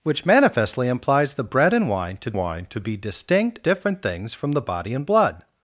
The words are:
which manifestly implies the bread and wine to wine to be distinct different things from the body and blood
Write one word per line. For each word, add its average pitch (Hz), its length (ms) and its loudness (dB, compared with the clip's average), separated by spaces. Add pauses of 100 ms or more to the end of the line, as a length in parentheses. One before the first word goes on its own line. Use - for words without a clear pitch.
which - 220 -2
manifestly 165 600 4
implies 139 460 2
the 131 100 -6
bread 139 300 2
and 226 140 2
wine 95 300 -2
to 120 160 -8
wine 87 320 -4
to - 140 -8
be 107 160 -6
distinct 185 680 -2
different 190 400 0
things 95 300 -4
from 147 200 -4
the 147 80 0
body 90 320 -6
and 139 120 -4
blood 147 400 2 (200)